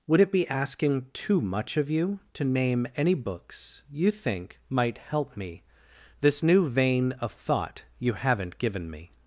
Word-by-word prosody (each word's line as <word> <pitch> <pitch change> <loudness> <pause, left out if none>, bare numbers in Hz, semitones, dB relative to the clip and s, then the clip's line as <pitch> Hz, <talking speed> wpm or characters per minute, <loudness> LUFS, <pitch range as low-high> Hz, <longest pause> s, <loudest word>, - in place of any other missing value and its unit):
Would 160 +4 +7
it 200 0 +6
be 185 -2 +2
asking 135 0 0
too 205 +2 +1
much 105 +4 -3
of 150 -1 +1
you 175 +6 0
to 145 - -3
name 130 -2 +1
any 170 +6 +4
books 100 - -7
you 165 +8 +2
think 110 - -5
might 125 -2 0
help 150 -7 -4
me 90 -4 -9 0.6
this 145 +1 +4
new 175 0 +6
vein 130 0 +3
of 120 - -4
thought - - -3 0.2
you 125 -1 +1
haven't 100 -7 -1
given 100 -8 -3
me? 80 +2 -14
130 Hz, 170 wpm, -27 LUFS, 115-155 Hz, 0.6 s, Would